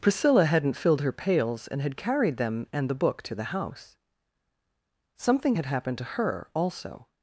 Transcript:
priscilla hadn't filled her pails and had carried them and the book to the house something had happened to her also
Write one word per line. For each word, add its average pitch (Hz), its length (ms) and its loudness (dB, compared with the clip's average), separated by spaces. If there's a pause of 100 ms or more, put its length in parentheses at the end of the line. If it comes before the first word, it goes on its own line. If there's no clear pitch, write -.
priscilla 233 440 4
hadn't 143 280 2
filled 151 280 2
her 139 100 0
pails 120 560 -2
and 139 140 -4
had 139 140 -4
carried 226 420 -2
them 113 360 -2
and 139 160 -2
the 135 60 0
book 139 260 0
to - 140 -8
the 107 100 -6
house - 520 -8 (1160)
something 262 400 2
had 165 120 0
happened 131 320 -2
to 123 80 -6
her 123 500 -4
also - 540 -4 (140)